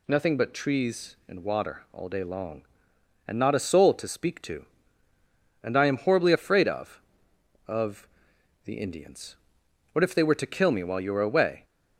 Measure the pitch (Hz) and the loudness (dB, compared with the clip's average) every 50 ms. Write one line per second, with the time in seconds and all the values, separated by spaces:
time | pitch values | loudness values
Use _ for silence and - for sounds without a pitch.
0 | _ - 139 147 - 170 151 127 120 - - - - 147 139 139 127 120 110 - | _ 0 -2 0 2 0 0 0 -2 -2 -4 -6 -4 -2 0 0 -2 -4 -6 -8
1 | - - - _ _ - - 92 87 101 104 107 98 80 - - - _ - - | -14 -18 -20 _ _ -18 -16 -10 -6 -2 -2 -2 -2 -4 -8 -12 -18 _ -14 -12
2 | 90 92 95 98 92 87 92 95 95 82 76 - _ _ _ _ _ _ _ _ | -10 -8 -6 -6 -6 -6 -6 -8 -8 -10 -12 -16 _ _ _ _ _ _ _ _
3 | _ _ _ _ _ - 101 117 131 135 143 131 - - - 180 196 170 120 - | _ _ _ _ _ -8 -2 0 2 2 2 0 0 4 6 6 6 6 4 2
4 | - 98 - - - 120 - - - - 82 71 69 _ _ _ _ _ _ _ | -6 -12 -10 -6 -6 -6 -6 -6 -12 -10 -12 -12 -12 _ _ _ _ _ _ _
5 | _ _ _ _ _ _ _ _ _ _ _ _ - 113 117 139 143 143 135 120 | _ _ _ _ _ _ _ _ _ _ _ _ -10 0 2 2 4 4 2 0
6 | - 185 190 185 175 175 165 - - - 190 202 165 104 76 64 - - - - | 2 2 2 4 4 4 2 2 2 2 2 2 2 2 -2 -6 -10 -16 -20 -20
7 | _ _ _ _ _ _ _ _ _ _ _ _ _ - 110 113 113 107 101 - | _ _ _ _ _ _ _ _ _ _ _ _ _ -6 -4 -2 -2 -4 -6 -12
8 | - _ _ _ _ _ _ _ _ _ _ _ _ - - - 107 95 82 80 | -20 _ _ _ _ _ _ _ _ _ _ _ _ -12 -8 -8 -8 -8 -8 -12
9 | 71 71 67 - - - - _ _ _ _ _ _ _ _ _ _ _ _ 151 | -16 -16 -18 -18 -18 -18 -20 _ _ _ _ _ _ _ _ _ _ _ _ 0
10 | 180 180 - 175 160 151 151 - 139 - - - 190 180 127 95 87 87 92 95 | 0 2 2 2 4 4 2 0 0 -8 0 2 2 2 2 0 -2 -2 -4 -4
11 | 92 98 98 101 104 107 120 160 120 78 67 - _ _ _ _ _ _ _ | -2 -2 0 0 0 2 2 2 2 2 -2 -10 _ _ _ _ _ _ _